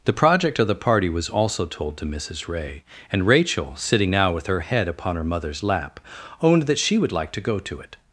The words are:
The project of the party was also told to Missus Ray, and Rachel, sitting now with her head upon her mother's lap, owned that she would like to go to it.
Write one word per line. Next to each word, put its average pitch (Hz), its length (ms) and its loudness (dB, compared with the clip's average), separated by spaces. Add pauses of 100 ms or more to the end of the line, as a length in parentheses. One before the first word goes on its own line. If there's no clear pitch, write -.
The - 160 0
project 165 360 4
of 110 100 2
the 101 160 -2
party 107 260 4
was 82 200 -4
also 107 380 0
told 76 300 -6
to 80 100 -8
Missus 76 420 -8
Ray, 76 340 -8 (280)
and 95 160 2
Rachel, 113 480 4
sitting 101 360 2
now 95 220 4
with 82 160 -4
her 92 140 0
head 107 260 -2
upon 85 300 -4
her 80 80 -4
mother's 80 360 -4
lap, 92 380 -2 (420)
owned 165 260 4
that 143 120 0
she - 180 0
would 151 140 2
like 80 220 -2
to 107 160 -4
go 104 100 0
to 80 220 -10
it. - 160 -18 (160)